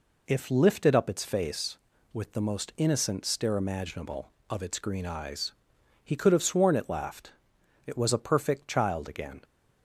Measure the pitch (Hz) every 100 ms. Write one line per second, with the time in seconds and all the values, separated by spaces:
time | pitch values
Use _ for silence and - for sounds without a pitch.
0 | _ _ - 135 - 127 180 - 156 127
1 | - 98 - 104 80 - - - _ _
2 | _ 113 98 - 107 101 - - 156 143
3 | - 95 - - 110 104 95 95 90 -
4 | 78 71 - _ _ 104 90 - 104 95
5 | 87 80 73 71 - _ _ _ _ _
6 | - 147 202 175 - 180 190 135 - 80
7 | - - - _ _ _ _ _ - 123
8 | 117 117 - 151 - 139 - 135 104 82
9 | 71 - 73 71 _ _ _ _